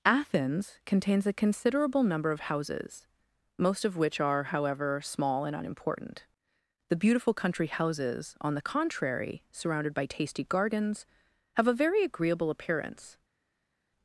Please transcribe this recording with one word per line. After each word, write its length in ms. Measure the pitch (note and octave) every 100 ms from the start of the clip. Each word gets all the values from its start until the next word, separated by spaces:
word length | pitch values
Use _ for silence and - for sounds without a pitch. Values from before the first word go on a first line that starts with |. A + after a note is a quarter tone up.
Athens 760 | G3 B3+ D4 F3 C3 D3+ - -
contains 440 | - G3 G3+ G3 G3+
a 60 |
considerable 680 | - G#3 G#3 A#3+ C4+ D4 C4+
number 300 | A#3 D#3+ D#3
of 80 | D3+
houses, 640 | - D3 D3 D2 - - _ _ _ _ _ -
most 260 | F3+ G3
of 120 | G#3+ F3
which 220 | D3+ -
are, 260 | C#3+ C#3+
however, 540 | C#3+ D3+ C#3+ C#3 C#3+ C#3+
small 460 | - - C#3 C3+
and 100 | D3
unimportant; 720 | D3 - - - - - - - _ _ _ _ _ _
the 60 |
beautiful 400 | E3+ G#3+ A#3+ -
country 320 | G#3+ F#3 - D#3+
houses, 680 | - E3 D3+ B2+ - - -
on 140 | D3+
the 80 | D3
contrary, 800 | - C#4+ E4 - C#3 B2 G#2+ - _
surrounded 420 | - E3+ D#3 D3+
by 140 | D3
tasty 400 | C#3 - D3 -
gardens, 600 | C3+ F#3 G#3+ G#3+ G#3+ G#3 - _ _ _ _
have 120 | - A3+
a 60 |
very 320 | A#3+ D#4 G#4
agreeable 440 | F4+ - E3 E3+ D#3+
appearance. 720 | D3+ - D#3+ - - - - _ _ _ _ _ _ _ _